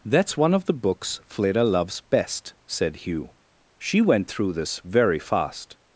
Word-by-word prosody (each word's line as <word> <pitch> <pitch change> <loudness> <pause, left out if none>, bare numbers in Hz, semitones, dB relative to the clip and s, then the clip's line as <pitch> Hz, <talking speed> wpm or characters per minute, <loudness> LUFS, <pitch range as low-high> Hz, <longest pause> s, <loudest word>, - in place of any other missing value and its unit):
"That's 195 -3 +3
one 155 +4 +5
of 195 -1 +2
the 190 - +2
books 100 - -2
Fleda 105 +3 +1
loves 90 -5 +1
best," - - -1
said - - -2
Hugh; 80 -4 -6 0.5
"she 205 - +2
went 105 - +4
through 100 -5 -2
this 80 -2 -4
very 95 -3 +3
fast." - - -3
105 Hz, 160 wpm, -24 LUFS, -, 0.5 s, one